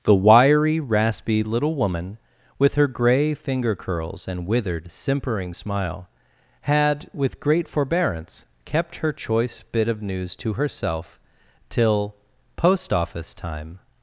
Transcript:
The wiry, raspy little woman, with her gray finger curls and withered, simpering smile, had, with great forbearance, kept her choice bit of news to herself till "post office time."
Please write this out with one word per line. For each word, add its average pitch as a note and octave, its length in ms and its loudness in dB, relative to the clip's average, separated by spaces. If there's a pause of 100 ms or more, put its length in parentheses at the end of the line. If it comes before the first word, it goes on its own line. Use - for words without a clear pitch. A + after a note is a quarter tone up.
The G#2+ 120 8
wiry, C#3 640 6
raspy A2 640 0
little B2 320 -2
woman, F#2+ 420 -2 (400)
with C#3 180 2
her D3 120 4
gray C3 460 0
finger B2+ 420 -2
curls E2+ 520 -6
and F2+ 200 -6
withered, F2+ 440 -2
simpering A2 640 -4
smile, F2+ 580 -6 (540)
had, D3 500 0
with - 280 -4
great D#3+ 260 0
forbearance, C#3 800 -2 (200)
kept - 320 -4
her D#3 160 -2
choice A#2 600 -2
bit A2+ 160 2
of G#2+ 140 -4
news F#2 340 -4
to G#2+ 160 -4
herself F2+ 640 -4 (520)
till G#2+ 460 2 (420)
"post F3+ 360 0
office E2+ 420 -4
time." D#2+ 440 -8 (240)